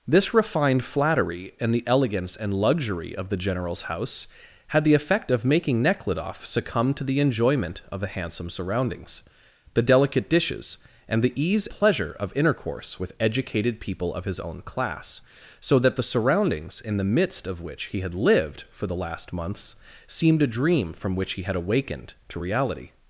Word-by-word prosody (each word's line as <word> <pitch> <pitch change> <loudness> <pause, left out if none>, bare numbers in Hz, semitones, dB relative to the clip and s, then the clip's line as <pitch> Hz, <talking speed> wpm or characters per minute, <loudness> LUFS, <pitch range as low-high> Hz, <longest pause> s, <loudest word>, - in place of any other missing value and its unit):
This 185 - +5
refined 155 - +3
flattery 95 - 0
and 115 0 +1
the 120 - 0
elegance 105 -8 +1
and 105 -2 -4
luxury 105 - 0
of 95 0 -7
the 100 - -1
General's 90 -2 -2
house - - -1 0.4
had 155 0 +4
the 150 -1 +7
effect 150 +7 +1
of 125 -2 +1
making 140 -4 +3
Nekhludoff - - -1
succumb 130 +4 +1
to 140 - -4
the 135 +1 0
enjoyment 130 -1 +2
of 100 - -7
the 100 - -2
handsome 85 -2 -5
surroundings, 110 +8 -3 0.5
the 115 - +4
delicate 135 +1 +5
dishes 170 +1 +1 0.3
and 110 +1 +1
the 125 +2 +1
ease 200 +7 +2
pleasure 210 0 +2
of - - -6
intercourse - - -1
with 90 - -7
educated 110 0 0
people 90 -3 -5
of - - -7
his - - -3
own - - -9
class, - - -4 0.4
so 135 - +4
that 130 +1 +3
the 125 - 0
surroundings 125 - +1
in 105 -3 -4
the 95 - 0
midst 145 - +2
of 90 -2 -7
which 85 - -8
he 100 - -5
had 95 -2 -5
lived - - +3
for - - -6
the 90 - -4
last 85 -2 -6
months 90 +4 -4 0.3
seemed 160 -1 +4
a 145 - +5
dream 125 - +1
from 95 +2 -4
which 95 0 -2
he 95 - -7
had 95 0 -3
awakened 115 +10 -2 0.2
to - - -9
reality. 90 - -2
115 Hz, 175 wpm, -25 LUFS, 95-140 Hz, 0.5 s, the